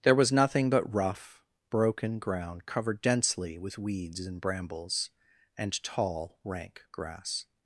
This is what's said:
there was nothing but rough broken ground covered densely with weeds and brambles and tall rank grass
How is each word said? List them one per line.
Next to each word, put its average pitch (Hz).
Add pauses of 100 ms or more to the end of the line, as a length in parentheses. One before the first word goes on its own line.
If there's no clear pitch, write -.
there 131
was 127
nothing 135
but 127
rough 95 (260)
broken 110
ground 87
covered 110
densely 92
with 98
weeds 95
and 90
brambles 90 (440)
and 101
tall 87
rank 92
grass - (200)